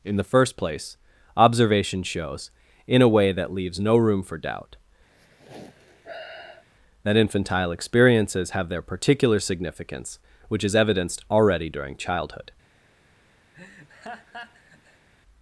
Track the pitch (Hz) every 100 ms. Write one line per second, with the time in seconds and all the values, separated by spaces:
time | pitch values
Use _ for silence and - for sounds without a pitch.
0 | 95 101 95 131 127 - 87 76 - -
1 | _ _ _ - 117 117 113 104 95 95
2 | 90 90 76 69 - _ _ _ - 127
3 | 123 107 98 92 85 95 92 90 104 117
4 | 113 98 90 80 71 50 - - _ _
5 | _ _ _ _ - - - _ _ _
6 | - 679 - - - - _ _ _ _
7 | 104 107 107 101 - 92 87 85 - 120
8 | 127 113 101 95 - 95 85 87 - 92
9 | - 143 131 104 - 87 85 - 82 67
10 | - - _ _ - 107 104 107 110 92
11 | 87 - - 107 107 85 80 73 69 69
12 | - 87 78 - - _ _ _ _ _
13 | _ _ _ _ _ - 190 185 147 _
14 | 226 226 _ 240 240 _ _ _ _ _
15 | _ _ _ _